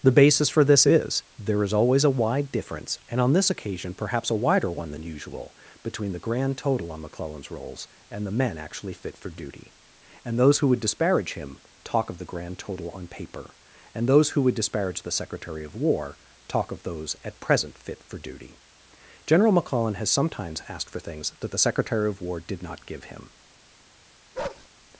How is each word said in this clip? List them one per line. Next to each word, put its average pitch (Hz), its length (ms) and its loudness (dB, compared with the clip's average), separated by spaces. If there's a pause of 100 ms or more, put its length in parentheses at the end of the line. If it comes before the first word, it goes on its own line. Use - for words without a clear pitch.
The 135 80 8
basis 143 380 6
for 147 160 4
this 143 220 6
is, - 340 2 (160)
there 104 260 0
is 101 120 0
always 127 280 4
a 139 120 4
wide 131 360 0
difference, - 560 -6
and 123 140 0
on 127 120 4
this 175 180 2
occasion 95 420 -6
perhaps 110 380 -2
a 113 40 2
wider 117 360 2
one 82 180 -6
than 73 140 -8
usual, 71 520 -10 (280)
between 107 280 -4
the 87 80 -6
grand 131 380 -2
total 113 340 -2
on 80 100 -8
McClellan's 76 500 -8
rolls 67 360 -10 (220)
and 104 160 -6
the 95 60 -4
men 110 260 0
actually 78 360 -10
fit 78 220 -10
for - 140 -12
duty; 82 460 -14 (500)
and 117 140 -2
those 139 180 8
who 143 120 4
would 120 100 6
disparage 143 540 0
him 71 280 -10 (220)
talk - 260 0
of 90 80 -8
the 87 80 -8
grand 87 320 -8
total 85 320 -8
on 92 200 -12
paper, - 460 -12 (380)
and 117 160 0
those 147 220 6
who 143 100 2
would 127 140 4
disparage 101 480 -2
the 85 80 -6
Secretary - 520 -6
of 78 120 -12
War 98 420 0 (300)
talk - 240 -2
of 92 100 -8
those 80 420 -6
at - 160 -10
present - 380 0
fit - 260 -10
for - 140 -12
duty. 65 400 -12 (680)
General 208 240 6
McClellan 113 500 2
has 104 80 -2
sometimes 101 580 -2
asked 90 220 -10
for 90 100 -8
things 78 420 -8
that 104 100 -6
the - 80 -2
Secretary 110 500 2
of 95 140 -6
War 87 160 -4
did 82 240 -8
not 82 240 -12
give 76 160 -10
him. - 260 -16 (1700)